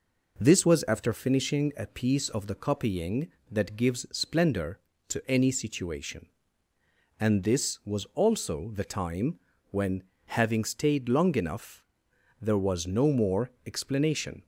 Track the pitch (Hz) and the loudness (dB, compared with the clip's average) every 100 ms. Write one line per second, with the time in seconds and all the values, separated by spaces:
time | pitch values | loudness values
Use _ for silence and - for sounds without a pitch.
0 | _ _ _ - 110 190 165 165 - 110 | _ _ _ 2 6 6 6 2 2 -2
1 | 120 107 127 131 - 147 147 - 107 - | -2 -2 0 0 0 -2 -2 -4 -12 -4
2 | 123 139 - 107 98 98 - 143 120 90 | 0 0 -2 -6 -6 -6 -4 -2 -2 -2
3 | 82 117 170 _ _ 104 98 104 123 123 | -2 -4 -4 _ _ -2 -2 0 0 0
4 | - - - 160 170 101 78 95 _ _ | -10 -8 -4 2 2 2 -4 -8 _ _
5 | _ - - 131 131 131 110 - 90 73 | _ -8 0 2 2 0 -6 -6 -6 -6
6 | - - - _ _ _ _ _ _ _ | -8 -14 -18 _ _ _ _ _ _ _
7 | _ _ 110 101 95 120 - - 104 104 | _ _ 2 4 4 2 0 -6 -6 -6
8 | - - 214 220 - 76 98 104 95 - | -4 0 2 2 -2 -4 -4 -6 -4 -4
9 | 85 87 127 175 _ _ _ 98 98 95 | -4 0 -2 -4 _ _ _ -2 -2 -2
10 | - _ - - 113 113 107 - 151 147 | -6 _ -6 0 2 0 -2 -2 0 0
11 | 120 131 185 127 85 92 - - _ _ | 0 2 2 0 -2 -8 -12 -20 _ _
12 | _ _ _ _ 107 104 95 90 87 101 | _ _ _ _ 0 2 2 -2 -2 2
13 | 147 135 104 95 127 _ - - - 135 | 2 2 2 0 -2 _ -12 -10 -4 0
14 | 156 147 - 95 | 0 -2 -6 -12